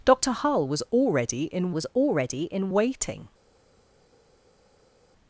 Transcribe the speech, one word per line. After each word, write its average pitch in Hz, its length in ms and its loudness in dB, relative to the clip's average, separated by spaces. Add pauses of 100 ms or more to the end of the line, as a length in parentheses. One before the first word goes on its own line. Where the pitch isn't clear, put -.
Doctor 262 280 4
Hull 233 360 0
was 147 140 -2 (100)
already 147 520 2
in 180 300 -4
was 156 220 -4
already 160 480 0
in 190 280 -4
waiting. - 580 -2 (2000)